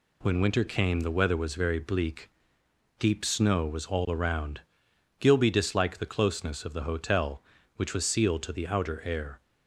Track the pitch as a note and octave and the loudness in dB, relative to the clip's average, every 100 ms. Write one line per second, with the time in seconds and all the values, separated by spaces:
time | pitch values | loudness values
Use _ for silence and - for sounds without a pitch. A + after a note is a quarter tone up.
0 | _ _ G#2 F2+ G2+ A#2 G#2+ - F#2+ F2 | _ _ 0 2 2 2 0 0 2 2
1 | E2 E2 F#2+ E2+ D#2+ D#2 F2 E2 D#2 F#2 | 0 2 2 2 -2 -2 0 -2 -2 -2
2 | E2 D#2 - _ _ _ _ _ _ _ | -2 -6 -20 _ _ _ _ _ _ _
3 | A2 G#2+ - - G#2 F#2 D#2 D#2 - F#2 | 0 0 -2 2 4 4 2 -4 -2 -2
4 | F2+ E2 E2+ E2 D2 D2 _ _ _ _ | 0 0 0 -2 -4 -10 _ _ _ _
5 | _ _ C3+ C#3 A#2+ G2+ F#2 G2+ F#2 - | _ _ 4 6 4 2 0 0 0 -2
6 | - - G#2 - D#2+ D2 F2 D#2 D2+ E2 | -8 0 0 0 -8 -8 -8 -6 -4 -6
7 | - G2 D2+ C#2 _ _ _ - F#2+ F#2+ | 0 0 0 -6 _ _ _ -6 -4 -2
8 | - - G#2+ D#2+ - E2 E2 G2+ F2+ D#2 | -2 2 2 0 -4 -8 -2 -2 -2 -6
9 | F2 D#2+ D2 C#2 _ _ | -4 -6 -6 -12 _ _